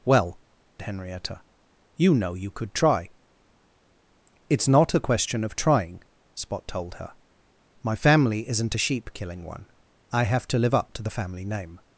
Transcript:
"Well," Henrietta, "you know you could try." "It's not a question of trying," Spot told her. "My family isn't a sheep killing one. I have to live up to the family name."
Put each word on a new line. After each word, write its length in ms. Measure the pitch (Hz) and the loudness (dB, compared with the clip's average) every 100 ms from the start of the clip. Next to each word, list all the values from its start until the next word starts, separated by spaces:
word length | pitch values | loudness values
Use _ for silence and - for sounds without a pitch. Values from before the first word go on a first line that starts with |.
"Well," 380 | - 131 87 - _ _ _ - | 4 4 2 -8 _ _ _ -14
Henrietta, 600 | - 98 92 92 - 95 _ _ _ _ _ - | -10 -8 -8 -10 -10 -14 _ _ _ _ _ 2
"you 180 | 180 | 4
know 200 | 135 90 | 4 2
you 160 | 92 98 | -4 -10
could 240 | - 107 | -8 -8
try." 360 | - 160 107 90 _ _ _ _ _ _ _ _ _ _ _ _ _ _ | 2 2 2 -2 _ _ _ _ _ _ _ _ _ _ _ _ _ _
"It's 200 | 147 - | 0 4
not 260 | 135 160 | 6 6
a 60 | - | 2
question 440 | - 117 - 117 | 2 0 0 -4
of 120 | 110 - | -4 -2
trying," 480 | - 139 85 92 _ _ _ | 2 2 2 -12 _ _ _
Spot 320 | - - 98 - | -16 -8 -8 -6
told 280 | 95 87 - | -8 -8 -12
her. 180 | 85 - _ _ _ _ _ _ | -16 -16 _ _ _ _ _ _
"My 140 | 113 110 | -4 2
family 520 | 147 156 127 107 113 | 4 6 4 0 -4
isn't 280 | 110 113 | -2 -2
a 40 | 110 | -2
sheep 360 | - 131 - | -2 -4 -6
killing 300 | - 95 90 | -10 -10 -10
one. 280 | 82 80 - _ _ _ _ | -12 -14 -16 _ _ _ _
I 120 | 120 | -2
have 240 | 107 123 - | 0 0 0
to 120 | 123 | 0
live 140 | 120 | 2
up 200 | 123 - | 2 0
to 100 | - | -8
the 60 | 107 | -8
family 360 | - 92 90 | -6 -8 -8
name." 340 | 98 104 85 85 _ | -8 -8 -10 -16 _